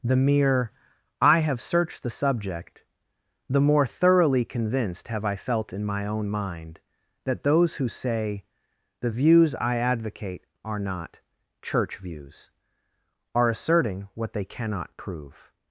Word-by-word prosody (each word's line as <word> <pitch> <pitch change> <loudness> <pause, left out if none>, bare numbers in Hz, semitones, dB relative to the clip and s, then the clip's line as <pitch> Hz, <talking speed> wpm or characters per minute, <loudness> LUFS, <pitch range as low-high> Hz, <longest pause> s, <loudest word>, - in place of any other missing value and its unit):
The 130 +2 +2
mere 135 -2 +3 0.5
I 150 +5 +8
have 145 -6 -1
searched 170 -2 0
the 120 - -4
subject, 105 -10 -3 0.6
the 140 +2 +2
more 145 0 +5
thoroughly 165 -4 +4
convinced 115 -5 -3
have 110 -2 -4
I 100 -1 0
felt 110 +1 -3
in 100 +3 -5
my 100 0 -3
own 105 0 -3
mind 90 -6 -6 0.4
that 130 -2 -3
those 160 +4 +4
who 135 - -1
say 110 -4 -3 0.6
the 120 -1 -1
views 160 +6 +6
I 120 0 -1
advocate 110 -6 -3 0.2
are 110 -1 -4
not" 95 -4 -6 0.4
Church - - -1
views" 80 -7 -12 0.9
are 120 0 +4
asserting 110 - +1
what 115 -1 -5
they 100 -3 -3
cannot 105 -3 -6
prove. 75 -8 -11
115 Hz, 140 wpm, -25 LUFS, 100-135 Hz, 0.9 s, I